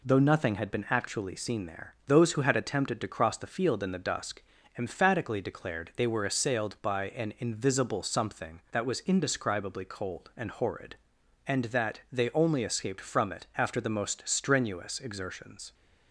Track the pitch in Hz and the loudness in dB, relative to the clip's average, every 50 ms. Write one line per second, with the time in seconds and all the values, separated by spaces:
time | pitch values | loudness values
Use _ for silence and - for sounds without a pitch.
0 | - 127 135 135 139 147 156 156 - 120 104 104 110 98 - 104 101 - 127 104 | 4 6 6 8 8 6 6 4 4 0 0 0 -2 -2 -2 -6 -2 0 0 0
1 | - - - 117 98 92 87 - - - 120 110 92 80 80 - - - - _ | 0 -2 -6 -6 -6 -6 -8 -8 -6 -4 -4 -4 -4 -8 -10 -14 -16 -16 -18 _
2 | _ - 139 156 170 165 - 156 127 139 120 113 104 - - 143 139 - 120 107 | _ 8 8 10 10 8 4 2 2 4 4 2 0 0 0 0 0 0 -2 -4
3 | - - - - 120 110 - - - - - - 185 165 120 98 101 95 90 90 | -4 -8 2 2 2 2 2 -2 -12 -10 -4 0 0 0 2 0 -2 -4 -6 -4
4 | 90 101 90 - - - - - _ _ _ _ _ - _ - 120 113 - - | -2 -2 -2 -2 -6 -10 -14 -14 _ _ _ _ _ -16 _ -6 -6 -6 0 4
5 | 190 190 190 175 - - 110 101 90 - - - - 95 82 82 85 - _ - | 4 4 4 2 0 -2 -4 -4 -4 -6 -10 -8 -8 -6 -6 -6 -8 -8 _ 0
6 | 123 117 113 110 101 95 - - - 147 127 110 107 104 - _ - 107 98 98 | 0 2 2 0 0 0 0 0 0 0 0 0 -2 -4 -6 _ -4 -2 -2 0
7 | 98 98 - 127 113 104 - _ 127 120 113 107 117 139 127 135 127 107 113 92 | -2 -4 -6 -6 -6 -6 -6 _ -4 -4 -4 2 2 2 4 4 0 0 -2 -4
8 | - - - 127 113 104 - - 85 80 80 80 _ _ - - 113 131 120 - | -4 -2 0 0 0 -2 -4 -8 -12 -12 -12 -18 _ _ -4 -2 -2 -2 -4 -2
9 | - - 190 190 151 135 - - - 117 104 104 98 98 - 95 95 - - - | 0 2 2 4 4 0 -2 -2 -2 0 0 0 -2 -4 -8 -8 -10 -10 -8 -6
10 | 107 95 85 82 _ - _ - 120 98 - - 127 110 82 - 85 - - _ | -6 -6 -6 -8 _ -18 _ -10 -10 -10 -4 -2 -2 -2 -2 -6 -12 -16 -18 _
11 | _ _ _ _ _ _ _ _ _ - 139 131 117 110 120 123 113 107 - - | _ _ _ _ _ _ _ _ _ -2 -2 -2 -2 0 0 0 0 0 -4 -8
12 | - _ 131 123 120 120 - 151 165 165 156 135 110 92 - - - 104 95 - | -16 _ -2 0 0 2 4 2 4 4 4 2 0 -2 -2 -4 -4 -6 -8 -8
13 | - - - 135 113 98 85 - - - _ - 123 - - 123 107 113 107 107 | -12 -2 0 0 0 0 -4 -10 -12 -8 _ -2 -2 0 0 -4 -2 -2 -2 -2
14 | 101 - - - - - - - - - 139 131 123 107 92 85 90 - - - | -2 -4 -6 -6 -4 -4 -4 -2 2 2 4 4 4 0 -4 -8 -8 -10 -10 -8
15 | 135 123 101 98 92 90 - - - 104 104 101 - - _ _ _ _ _ _ | -8 -8 -8 -6 -8 -8 -8 -12 -16 -18 -16 -16 -18 -18 _ _ _ _ _ _
16 | _ _ | _ _